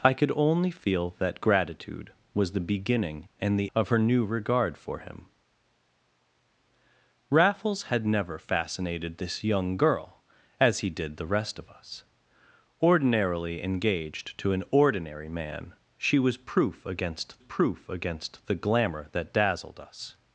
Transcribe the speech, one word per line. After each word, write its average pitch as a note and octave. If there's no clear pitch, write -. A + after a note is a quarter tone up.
I C3
could C#3
only E3
feel F2+
that F#2
gratitude E2+
was F#2+
the F#2
beginning G2
and G2+
the G2+
of A2
her A#2
new A#2
regard G#2+
for D2
him. -
Raffles F#3+
had A#2
never G2
fascinated E2+
this -
young F#2
girl A#2+
as B2
he G2
did D#2
the D#2+
rest G#2
of -
us; -
ordinarily G#2
engaged F#2
to G2
an F#2+
ordinary E2+
man, D#2+
she -
was B2+
proof -
against F2
proof -
against F2
the F#2+
glamour F#2
that E2
dazzled F#2
us. -